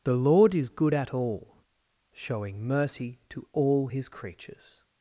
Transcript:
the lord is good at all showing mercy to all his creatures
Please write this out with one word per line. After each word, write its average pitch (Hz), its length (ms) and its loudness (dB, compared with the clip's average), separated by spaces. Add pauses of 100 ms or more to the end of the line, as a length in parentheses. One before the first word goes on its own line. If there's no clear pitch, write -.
the 127 120 2
lord 170 400 6
is 139 140 0
good 151 260 0
at 143 200 -4
all 120 440 -6 (560)
showing 104 520 -8
mercy 131 540 -2 (100)
to - 220 -12
all 139 360 2
his 131 240 -6
creatures - 760 -16 (160)